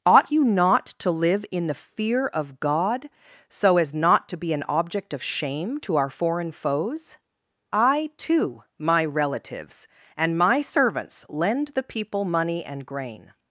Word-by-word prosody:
Ought - - +8
you 305 0 +4
not 185 -7 +4
to 180 - 0
live 170 +5 +1
in 175 -2 -2
the 150 - -2
fear 230 - -2
of 140 - -5
God, 185 - 0 0.4
so 190 -3 +4
as 160 -4 +2
not 160 +2 +4
to 180 - -5
be 165 0 -4
an 145 -2 -1
object 170 +4 -2
of 140 - -6
shame 160 - -2
to 185 - -2
our 140 -2 +2
foreign 170 +4 -2
foes? 205 - -3 0.5
I, 275 +8 +3
too, 230 - 0 0.2
my 165 +1 +3
relatives, 150 -2 -3 0.3
and 165 +1 +1
my 215 +12 +5
servants 270 -4 +1
lend 220 - 0
the 265 -2 -2
people 215 -5 -4
money 170 -1 -1
and 140 -1 -10
grain. 130 -5 -10
170 Hz, 160 wpm, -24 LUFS, 150-220 Hz, 0.5 s, Ought